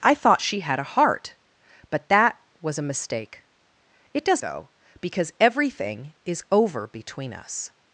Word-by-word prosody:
I 280 - +7
thought 240 -4 +5
she 205 -1 -1
had 135 -5 -1
a 140 - -8
heart; - - +3 0.5
but 150 -1 -4
that 215 +4 +6 0.2
was 155 -1 -4
a 145 -2 -4
mistake. 115 -5 -6 0.7
It 290 - -2
does 375 -3 +3
though, - - -8 0.3
because 175 -2 -3
everything 220 - +1
is 175 -2 -5
over 200 - +2
between 115 +3 -11
us." - - -8
160 Hz, 150 wpm, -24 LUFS, 135-225 Hz, 0.7 s, I